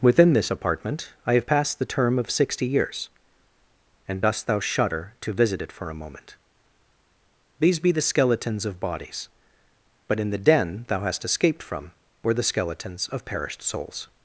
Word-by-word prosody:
Within 160 +7 +8
this - - +3
apartment - - -3
I 120 - +4
have 120 -1 +3
passed 145 +1 +2
the 130 - -1
term 125 -1 +1
of 120 -1 -2
sixty 140 -3 +1
years, 135 +2 -1 1.0
and 95 0 -5
dost 110 +1 +1
thou 105 -2 +1
shudder 90 +1 -1
to 110 - -4
visit 105 -3 +2
it - - -9
for 90 - -9
a 80 - -8
moment? 75 -2 -14 1.2
These 170 +1 +4
be 180 +2 +4
the 155 -2 -1
skeletons 115 -6 +2
of 100 -4 -5
bodies, 75 -5 -6 0.8
but 110 - 0
in 105 -1 -2
the 100 -1 -4
den 115 - +4
thou 95 - 0
hast 95 -3 -3
escaped - - +2
from - - -9 0.3
were 115 0 +2
the 120 - -1
skeletons 90 -3 -2
of - - -6
perished - - -6
souls. - - -4
110 Hz, 175 wpm, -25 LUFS, 95-130 Hz, 1.2 s, Within